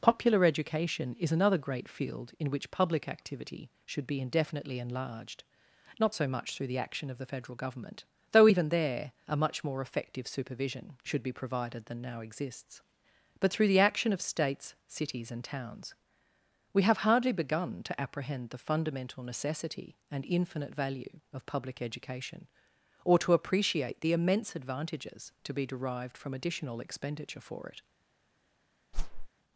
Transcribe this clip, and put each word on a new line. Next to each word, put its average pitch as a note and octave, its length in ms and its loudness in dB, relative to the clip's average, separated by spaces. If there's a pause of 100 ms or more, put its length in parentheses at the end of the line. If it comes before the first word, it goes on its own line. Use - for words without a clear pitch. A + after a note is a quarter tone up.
Popular A#3 420 6
education D#3 760 0
is D#3 120 0
another F3+ 280 4
great C3 280 -4
field B2 520 -6
in D3 100 0
which C#3 220 -4
public E3 360 2
activity - 640 -10 (160)
should C3+ 220 -6
be C#3 120 -2
indefinitely C#3 600 0
enlarged, A#2+ 640 -6 (560)
not A3 160 4
so D#3 120 0
much C3 300 -4
through C#3 120 -4
the B2+ 100 -2
action C3+ 320 -4
of B2 100 -10
the B2+ 80 -8
Federal B2 300 -8
government, A#2+ 480 -8 (260)
though A3 180 12
even F3 260 8
there D3 420 0 (160)
a D3+ 80 2
much D3+ 260 0
more C3+ 180 -4
effective - 460 -6
supervision C3 760 -6
should C3 220 -4
be B2+ 80 -4
provided A#2+ 540 -6
than A#2+ 160 -8
now B2 180 -8
exists, A#2 600 -10 (580)
but F#3+ 140 4
through G#3+ 160 6
the F#3+ 100 8
action G3+ 320 6
of F#3+ 100 0
States, - 540 -2 (140)
cities, A#2+ 420 -6
and A#2 140 -8
towns. A#2+ 500 -10 (760)
We G3 100 6
have G#3+ 160 6
hardly A#3+ 320 4
begun D#3+ 520 -2
to - 180 -6
apprehend C3 480 -4
the B2 100 -10
fundamental C#3+ 640 -2
necessity - 720 -6 (160)
and C#3 140 -4
infinite E3+ 500 0
value C3+ 460 -6 (100)
of - 160 -10
public B2+ 340 -6
education, - 680 -8 (560)
or F3+ 140 10
to - 140 6
appreciate E3 680 2
the D#3+ 100 2
immense F3 460 2
advantages C#3 760 -6 (140)
to C#3+ 80 -4
be C3+ 120 0
derived B2+ 520 -4
from C3+ 180 -6
additional C3 460 -4
expenditure - 600 -8
for - 260 -10
it. - 140 -14 (1700)